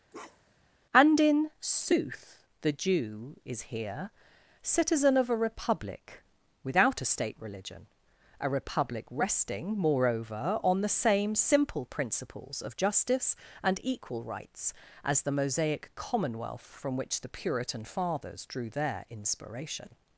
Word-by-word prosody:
And, 300 Hz, +4 st, +10 dB
in 305 Hz, 0 st, +5 dB
sooth, -, -, 0 dB, 0.2 s
the 155 Hz, -1 st, +2 dB
Jew 140 Hz, -, -2 dB
is 120 Hz, -3 st, -6 dB
here 115 Hz, -, -7 dB, 0.5 s
citizen 310 Hz, -5 st, +4 dB
of 250 Hz, -2 st, +3 dB
a 235 Hz, -, +3 dB
republic 225 Hz, 0 st, -3 dB, 0.4 s
without 260 Hz, -, +4 dB
a -, -, -5 dB
State 110 Hz, -2 st, 0 dB
religion 100 Hz, -4 st, -12 dB, 0.5 s
a -, -, 0 dB
republic -, -, -2 dB
resting, 210 Hz, +7 st, -1 dB
moreover, 125 Hz, -, +1 dB
on 185 Hz, +1 st, +3 dB
the 210 Hz, -, 0 dB
same 210 Hz, -1 st, +3 dB
simple 290 Hz, +5 st, +3 dB
principles -, -, -5 dB
of -, -, -9 dB
justice 230 Hz, +6 st, +3 dB, 0.3 s
and 190 Hz, 0 st, +2 dB
equal 235 Hz, -, -5 dB
rights -, -, -6 dB, 0.3 s
as 140 Hz, -1 st, +3 dB
the 140 Hz, -, -2 dB
Mosaic 140 Hz, +2 st, 0 dB
Commonwealth 120 Hz, -, -4 dB
from 135 Hz, -2 st, -6 dB
which 130 Hz, -, -2 dB
the -, -, -11 dB
Puritan 125 Hz, -2 st, -4 dB
Fathers 165 Hz, -, -5 dB
drew 120 Hz, -3 st, -7 dB
their 145 Hz, +3 st, -3 dB
inspiration. 105 Hz, -2 st, -5 dB
160 Hz, 120 wpm, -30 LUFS, -, 0.5 s, And